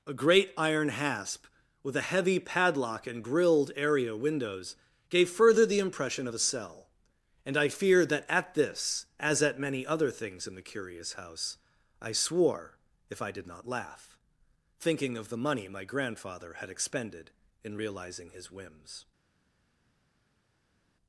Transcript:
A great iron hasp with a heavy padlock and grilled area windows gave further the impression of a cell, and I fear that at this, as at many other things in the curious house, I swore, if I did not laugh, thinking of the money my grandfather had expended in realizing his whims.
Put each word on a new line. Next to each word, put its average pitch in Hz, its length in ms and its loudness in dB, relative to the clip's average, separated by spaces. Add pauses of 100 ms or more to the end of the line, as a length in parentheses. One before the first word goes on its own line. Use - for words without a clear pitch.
A 143 80 -6
great 180 420 6
iron 156 320 2
hasp 120 560 -4 (380)
with 135 120 -6
a 135 140 -2
heavy 185 300 2
padlock 143 640 0
and 120 180 -8
grilled 147 540 4
area 139 420 0
windows 113 600 -4 (340)
gave 180 180 6
further 226 380 6
the 202 140 0
impression 143 480 -4
of 117 80 -6
a 110 40 -6
cell, 92 500 -4 (580)
and 139 100 -2
I 147 120 4
fear 185 360 6
that 143 240 0
at 175 240 0
this, - 540 -2 (120)
as 147 220 0
at 139 180 2
many 135 280 -4
other 156 240 0
things 95 360 -10
in 98 80 -12
the 92 140 -18
curious 90 460 -10
house, 85 420 -10 (420)
I 113 140 -8
swore, 127 640 0 (320)
if - 140 -10
I 104 80 -6
did 92 160 -14
not 87 200 -16
laugh, 113 520 -10 (600)
thinking 143 380 -2
of 110 140 -10
the 117 80 -6
money 123 280 -2
my 98 180 -12
grandfather 98 760 -8
had 98 80 -10
expended 92 640 -6 (340)
in 104 100 -10
realizing 90 580 -8
his 92 180 -18
whims. 80 560 -18 (2000)